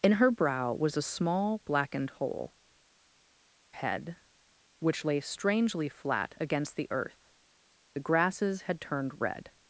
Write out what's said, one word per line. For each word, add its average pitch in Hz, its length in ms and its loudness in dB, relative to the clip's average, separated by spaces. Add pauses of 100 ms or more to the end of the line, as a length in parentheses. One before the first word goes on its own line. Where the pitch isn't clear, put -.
In 196 100 8
her 240 180 6
brow 131 420 2
was 151 240 0
a 147 40 2
small 190 600 0
blackened 143 480 0
hole, - 420 -6 (1160)
head, 127 460 -4 (640)
which 160 260 -2
lay 147 160 0
strangely 202 680 0
flat 127 480 -2
against 147 400 -2
the 147 140 -4
earth, - 420 -6 (640)
the 139 80 -6
grasses 185 640 2
had 175 180 -4
turned 139 400 -4
red. - 300 -4 (180)